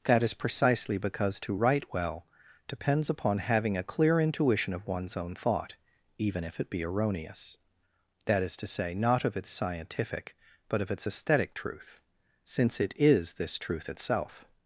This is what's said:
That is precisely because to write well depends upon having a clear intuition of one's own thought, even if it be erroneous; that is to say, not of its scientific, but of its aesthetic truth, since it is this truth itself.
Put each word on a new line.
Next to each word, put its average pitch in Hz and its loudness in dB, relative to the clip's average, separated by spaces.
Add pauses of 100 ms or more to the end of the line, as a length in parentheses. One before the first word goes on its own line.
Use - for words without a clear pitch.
That 117 6
is 113 0
precisely 120 2
because 98 -2
to 107 -4
write 123 0
well 85 -4 (420)
depends 147 0
upon 104 0
having 110 0
a 92 -2
clear 160 2
intuition 139 2
of 92 -8
one's 92 -4
own 87 -6
thought, - -2 (420)
even 95 -2
if 82 -8
it - -6
be 85 -4
erroneous; 92 -4 (680)
that 98 2
is 90 -2
to 104 -4
say, 87 2
not 117 2
of 107 -2
its 92 -2
scientific, - -4 (320)
but 104 0
of 98 -4
its 98 -4
aesthetic 113 0
truth, - -12 (440)
since - 2
it 101 0
is 131 4
this - -2
truth - -6
itself. - -4 (180)